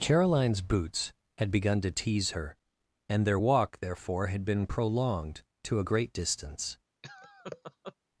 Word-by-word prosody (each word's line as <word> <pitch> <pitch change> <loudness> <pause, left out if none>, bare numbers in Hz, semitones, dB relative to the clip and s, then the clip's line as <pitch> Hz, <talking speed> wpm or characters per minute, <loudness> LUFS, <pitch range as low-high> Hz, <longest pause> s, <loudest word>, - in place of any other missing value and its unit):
Caroline's 145 - +4
boots 90 -3 -1 0.2
had 110 -3 -1
begun 105 0 +3
to 95 -1 -1
tease 100 +4 0
her, 80 -4 -8 0.5
and 105 0 +2
their 100 -2 +3
walk, 115 0 +3
therefore, 90 +1 -3
had 95 0 -4
been 100 -2 +1
prolonged 110 -8 -1 0.2
to 115 - -1
a 100 - +1
great 110 +5 0
distance. - - -3
105 Hz, 130 wpm, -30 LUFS, 95-115 Hz, 0.5 s, Caroline's